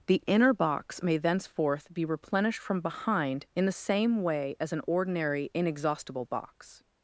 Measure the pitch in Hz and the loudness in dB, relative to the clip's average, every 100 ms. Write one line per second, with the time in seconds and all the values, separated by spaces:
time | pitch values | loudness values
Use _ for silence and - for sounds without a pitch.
0 | - 185 - 208 254 220 160 143 - - | 2 2 4 6 6 4 0 0 -6 -4
1 | 180 160 165 185 - - 151 147 - 175 | 0 2 2 0 -2 -2 0 0 -4 -6
2 | 160 156 - 196 214 - - 190 165 - | -4 -4 -2 0 0 -4 -4 -2 -2 -4
3 | - 202 139 135 - - 190 - - 202 | 0 0 0 -4 -4 -2 0 -2 0 2
4 | 233 226 175 151 139 - - 156 - 175 | 2 2 0 -2 -4 -6 -4 -4 -2 0
5 | 185 175 156 143 143 165 175 147 151 151 | 0 0 0 -2 -2 -2 -2 0 -2 -2
6 | - 131 120 120 110 _ - - _ _ | -6 -8 -4 -6 -6 _ -20 -20 _ _